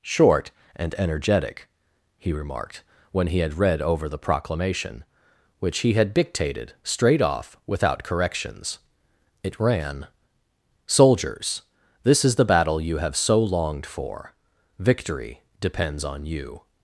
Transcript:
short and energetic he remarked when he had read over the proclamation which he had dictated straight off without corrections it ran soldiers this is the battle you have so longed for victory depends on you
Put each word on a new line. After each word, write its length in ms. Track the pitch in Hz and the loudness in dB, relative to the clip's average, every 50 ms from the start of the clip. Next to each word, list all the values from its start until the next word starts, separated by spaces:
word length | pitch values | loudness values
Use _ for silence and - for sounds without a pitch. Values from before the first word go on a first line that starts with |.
short 500 | _ - - - 165 117 80 71 - - _ _ _ _ _ | _ -6 2 6 6 6 6 4 -2 -6 _ _ _ _ _
and 200 | - 85 80 - | -8 -6 -6 -2
energetic 680 | - 98 85 78 78 - - 104 95 76 - - - - _ _ _ _ _ _ _ _ _ _ | -2 -2 -2 -2 -2 0 2 2 2 0 -4 -10 -14 -20 _ _ _ _ _ _ _ _ _ _
he 160 | _ - 95 78 | _ -6 -6 -4
remarked 500 | 76 73 71 65 58 - - - - _ _ _ _ _ _ | -4 -6 -8 -10 -10 -12 -12 -16 -20 _ _ _ _ _ _
when 160 | - 95 90 | -2 -2 0
he 120 | 82 82 90 | 2 2 0
had 180 | 82 78 73 | 0 0 0
read 240 | 82 101 95 90 - | 2 2 2 2 2
over 280 | 69 82 85 76 78 73 | 0 -2 -2 -2 -2 -8
the 80 | 73 | -10
proclamation 880 | 73 - - 80 71 - - 80 82 90 95 90 - - - - - - _ _ _ _ _ _ _ _ _ _ _ | -6 -2 -2 -2 -2 -2 -6 -6 -4 -4 -4 -4 -6 -8 -10 -12 -16 -20 _ _ _ _ _ _ _ _ _ _ _
which 200 | - 90 - - | -4 -4 -4 0
he 140 | - 120 104 | 0 2 4
had 200 | 113 110 101 104 | 4 2 4 2
dictated 600 | - - - - - 82 71 67 57 57 - - _ _ | 0 0 0 -4 -4 -4 -4 -4 -8 -12 -14 -18 _ _
straight 380 | - - - 123 117 - 104 | -10 -2 2 4 4 4 4
off 340 | 101 73 69 57 - - - _ _ | 2 0 0 -4 -8 -14 -20 _ _
without 360 | - 101 - - 80 67 - - | -6 -2 0 0 0 0 -2 -6
corrections 760 | - 90 85 90 90 - - - - 53 - - - - - _ _ _ _ _ _ _ _ _ _ _ _ - | -6 -2 -2 -2 -2 -4 -6 -10 -10 -12 -10 -12 -12 -12 -12 _ _ _ _ _ _ _ _ _ _ _ _ -8
it 160 | 95 - - | -8 -4 0
ran 480 | 110 120 120 87 73 71 71 69 67 - _ _ _ _ _ _ _ _ _ _ _ _ _ _ _ | 0 0 0 0 -4 -6 -10 -10 -14 -16 _ _ _ _ _ _ _ _ _ _ _ _ _ _ _
soldiers 760 | - - - 139 135 123 95 - - - - - - - - _ _ _ _ _ _ _ _ _ | -2 6 8 8 8 8 4 0 -8 -8 -8 -8 -8 -8 -8 _ _ _ _ _ _ _ _ _
this 220 | 120 147 - - | 4 4 4 4
is 100 | 135 117 | 2 4
the 100 | - 123 | 4 4
battle 360 | 101 92 85 82 78 78 80 | 4 4 4 4 2 0 -2
you 180 | 80 82 80 73 | -2 -2 -2 -2
have 160 | 82 76 71 | -2 -4 -2
so 240 | - - - 110 110 | -2 2 4 4 4
longed 460 | 113 101 92 87 80 76 76 71 71 | 4 2 0 0 -2 -2 -4 -6 -10
for 480 | - - 73 67 53 50 - - - _ _ _ _ _ _ _ _ _ - | -10 -10 -8 -8 -8 -10 -12 -14 -18 _ _ _ _ _ _ _ _ _ 0
victory 640 | 92 120 123 - - - 80 65 57 55 - _ _ _ _ _ | 2 2 2 2 -2 -6 -6 -6 -8 -12 -14 _ _ _ _ _
depends 460 | - 92 - - 85 76 73 73 71 | -4 -4 0 -2 -2 -2 -2 -6 -6
on 200 | 71 69 73 73 | -8 -8 -8 -8
you 360 | 78 80 73 69 62 60 58 _ _ _ _ | -6 -6 -8 -8 -10 -14 -18 _ _ _ _